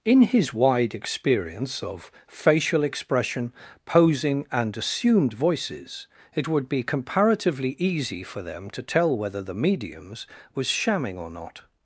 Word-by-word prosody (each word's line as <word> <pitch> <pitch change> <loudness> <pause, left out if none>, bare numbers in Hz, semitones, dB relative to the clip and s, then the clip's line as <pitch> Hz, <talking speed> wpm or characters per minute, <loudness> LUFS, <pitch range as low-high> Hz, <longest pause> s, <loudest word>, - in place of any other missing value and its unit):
In 250 +3 +8
his 230 - +2
wide 120 -1 +2
experience 125 +11 -2
of - - -10 0.2
facial 155 0 +2
expression, 125 -3 -2 0.3
posing, 150 -4 +3
and 115 -4 -1
assumed 210 - +2
voices, 155 +7 -3 0.3
it - - -2
would 150 -5 0
be 135 -1 -1
comparatively 145 - 0
easy 155 - -2
for 100 - -10
them 95 +3 -11
to - - -8
tell 165 -2 +2
whether 100 -3 -5
the 95 - -9
mediums 190 +4 -3 0.3
was - - -3
shamming 90 -1 0
or 85 -1 -10
not. 85 0 -14
135 Hz, 135 wpm, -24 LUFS, 110-165 Hz, 0.3 s, In